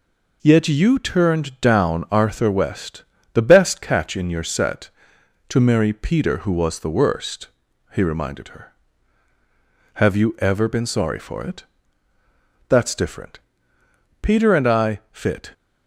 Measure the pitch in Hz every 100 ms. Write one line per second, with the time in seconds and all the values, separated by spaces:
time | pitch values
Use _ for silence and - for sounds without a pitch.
0 | _ _ _ _ 151 160 160 143 208 269
1 | - 185 170 160 139 127 123 110 87 82
2 | - 107 107 - 113 95 78 - - -
3 | _ _ _ - 113 190 175 - - 113
4 | - 98 90 82 82 - 73 - - _
5 | _ _ _ _ _ 139 123 117 107 104
6 | - 165 82 67 104 85 82 - 82 85
7 | 143 - - - - _ _ _ _ -
8 | 87 80 69 71 - - - _ _ _
9 | _ _ _ _ _ _ _ _ _ -
10 | 107 101 107 - 98 98 113 117 117 113
11 | 82 53 - 55 58 - _ _ _ _
12 | _ _ _ _ _ _ _ 127 - -
13 | 92 - - - _ _ _ _ _ _
14 | _ _ - 220 220 175 123 113 110 104
15 | _ - - - - _ _ _